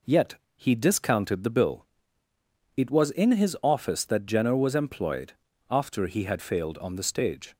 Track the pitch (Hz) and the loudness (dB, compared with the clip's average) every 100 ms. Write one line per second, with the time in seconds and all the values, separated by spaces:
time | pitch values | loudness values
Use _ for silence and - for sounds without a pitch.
0 | - 160 - - _ _ - 117 147 202 | 4 2 2 -8 _ _ 0 2 2 2
1 | - 113 98 92 110 120 85 - _ _ | 2 0 0 -2 0 2 0 -2 _ _
2 | _ _ _ _ _ _ _ - 127 151 | _ _ _ _ _ _ _ -4 0 2
3 | 147 160 220 226 202 156 143 151 - 82 | 2 2 2 4 2 2 0 0 -2 -4
4 | - 107 101 110 117 131 135 147 147 - | -2 -2 0 0 2 2 0 0 -4 -4
5 | 85 65 65 _ _ _ _ 131 139 - | -4 -4 -8 _ _ _ _ -2 -2 -4
6 | 90 107 95 92 - 92 80 80 92 92 | -4 -2 -4 -4 -2 -4 -4 -8 -8 -6
7 | 92 - 120 69 - | -4 -2 -2 -4 -14